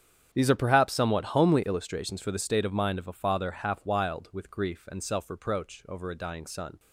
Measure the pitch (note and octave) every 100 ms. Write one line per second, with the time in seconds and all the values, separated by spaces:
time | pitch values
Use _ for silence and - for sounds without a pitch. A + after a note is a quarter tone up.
0 | _ _ _ C3 C3 C3 A#2+ C3+ - -
1 | A#2 G#2 - - E3+ D3 G2+ F2+ - E2
2 | - G2 - F#2+ - A2 G2+ G2+ G2+ F#2
3 | F2+ - G2 F#2+ F#2 - G#2+ G2 G2 G2+
4 | F#2+ E2 F2 F#2+ - - F#2+ E2+ - G2
5 | - G2+ - F#2 - G2+ - - - F#2
6 | F2+ E2 F2 E2+ D#2 - E2 - _